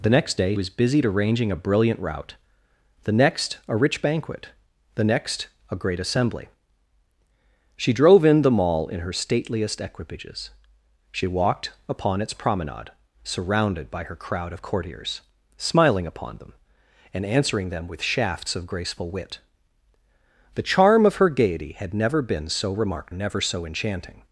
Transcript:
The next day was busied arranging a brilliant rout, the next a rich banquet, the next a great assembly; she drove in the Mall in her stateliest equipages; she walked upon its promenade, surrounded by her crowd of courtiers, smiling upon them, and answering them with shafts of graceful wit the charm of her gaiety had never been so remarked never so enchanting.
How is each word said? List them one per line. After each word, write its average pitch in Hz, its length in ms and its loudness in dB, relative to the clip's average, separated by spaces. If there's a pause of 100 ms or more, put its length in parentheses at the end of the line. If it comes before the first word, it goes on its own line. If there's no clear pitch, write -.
The 110 80 2
next - 260 4
day 98 200 0
was 98 160 -2
busied 127 360 2
arranging 107 460 0
a 90 60 -2
brilliant 104 420 2
rout, 76 360 -8 (680)
the 104 100 0
next 135 440 2 (100)
a 120 80 -2
rich 131 260 0
banquet, - 480 -4 (460)
the 110 100 0
next - 440 -2 (220)
a 107 40 -4
great 90 240 -4
assembly; 92 480 -2 (1300)
she - 180 0
drove 160 320 8
in 151 180 8
the 135 80 6
Mall 87 360 2
in 87 140 -6
her 87 100 -6
stateliest 113 680 -4
equipages; - 720 -12 (600)
she - 160 -4
walked 90 460 0 (160)
upon 101 320 -2
its 110 120 -6
promenade, 76 600 -4 (320)
surrounded 98 680 0
by 85 140 -8
her 98 100 -12
crowd 87 380 -6
of 98 80 -12
courtiers, - 600 -6 (360)
smiling 117 500 2
upon - 300 -12
them, - 160 -20 (600)
and 98 120 -4
answering 107 440 0
them 85 200 -6
with 82 220 -6
shafts 98 440 -4
of 90 120 -6
graceful 87 440 -6
wit - 280 -10 (1160)
the - 80 -4
charm 208 420 6
of 196 120 4
her 185 140 4
gaiety 82 420 0
had 95 220 -10
never 120 260 2
been 90 260 -4
so 95 240 -4
remarked 95 440 -4
never 98 280 -4
so 90 260 -4
enchanting. 90 560 -6 (100)